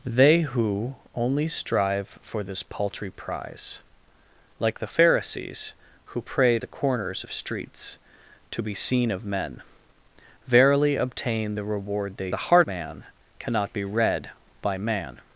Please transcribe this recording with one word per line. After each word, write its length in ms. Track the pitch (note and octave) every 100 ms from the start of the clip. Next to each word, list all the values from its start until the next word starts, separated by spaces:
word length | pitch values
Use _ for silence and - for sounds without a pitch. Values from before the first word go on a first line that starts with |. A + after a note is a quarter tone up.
They 340 | - A#2 C#3 E3+
who 560 | D3+ B2 A2 G2+ A#2+ C3+ -
only 320 | A#2+ A#2+ C#3+ D#3
strive 600 | - - A2 G2 G2 G2 -
for 180 | - A2
this 220 | G2 F#2+
paltry 480 | - - G2+ - G2
prize, 680 | - - E2+ - - - - _ - _ _ _ _ _ _
like 200 | A2+ -
the 80 | G#2+
Pharisees, 880 | - E3+ B2+ - - - - - - - -
who 160 | - A#2+
prayed 420 | - - B2+ A#2
the 60 | -
corners 560 | - C#3 B2 F#2 F#2
of 100 | -
streets, 640 | - - A2+ - - - - _ - - - _
to 100 | -
be 140 | G#2+
seen 360 | G2+ - B2+ A#2+
of 140 | F#2+
men, 360 | G2+ G2 D#2 B1 - - _ _ _ - - - -
verily 480 | B2 C3+ C#3+ D3
obtain 600 | C#3+ B2+ - B2 A2+ G#2+
the 100 | G#2
reward 540 | G#2 G#2 G2 G#2 G2+ F#2+
they 160 | F#2
the 80 | F#2
heart 300 | - F3
man 400 | D#3 F2+ D#2+ D#2+ - _ _ _
cannot 320 | - A2+ G2+
be 120 | G#2
read 460 | G2 G#2+ A2 E2+ D2 - _ _
by 160 | G2+ F#2+
man! 380 | G#2+ G#2 D2 A#1+ -